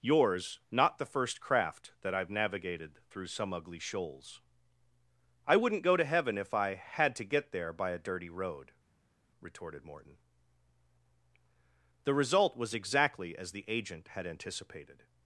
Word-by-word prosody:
Yours 90 -12 +4
not - - +5
the - - -3
first - - -2
craft - - 0
that 95 - -2
I've 95 0 -1
navigated 95 -7 -3
through 95 -2 -10
some 100 -1 -4
ugly 85 0 -9
shoals.'' 70 -3 -7 1.0
I - - +8
wouldn't 215 -2 +3
go 180 +1 +6
to 170 - +4
heaven 160 -8 +2
if 100 - -5
I 100 -2 +1
had 140 - +1
to 115 - -6
get 145 +7 0
there 85 -1 -4
by 90 +3 -3
a 90 - -4
dirty 85 -1 -6
road,' 95 +2 -8 0.7
retorted - - -13
Morton. - - -18 1.9
The 140 - +3
result 155 +3 +5
was 115 -2 -4
exactly 110 -4 +2
as 90 -2 -9
the 100 0 -10
agent 110 -6 -4
had 95 -2 -7
anticipated. 80 -2 -10
100 Hz, 150 wpm, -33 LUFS, 90-140 Hz, 1.9 s, I